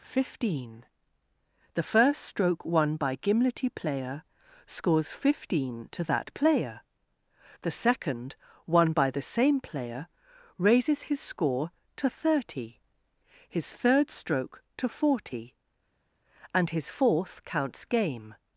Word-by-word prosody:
Fifteen, 145 - -3 0.9
The 170 - 0
first 240 - +4
stroke 180 -4 0
won 155 -2 +2
by 135 -4 -1
gimlety 240 - +1
player 140 - -5 0.4
scores 155 -4 +1
fifteen 135 - -1
to 175 - -3
that 155 -3 -1
player; 315 +1 +2 0.8
the - - -2
second, 140 - 0 0.3
won 170 -1 +5
by 140 -4 +3
the 140 - -3
same 265 - +2
player, 130 - -7 0.5
raises 250 - +3
his 280 - -1
score 150 0 -1 0.3
to 270 - +2
thirty, 235 - -2 0.7
his 170 -3 -4
third 270 +4 +4
stroke 135 -6 -3
to 250 - -1
forty, 210 - -2 1.0
and 180 -2 +3
his 160 -3 -2
fourth 190 - +1
counts 140 -6 -3
game. 130 - -2
165 Hz, 115 wpm, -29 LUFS, -, 1.0 s, won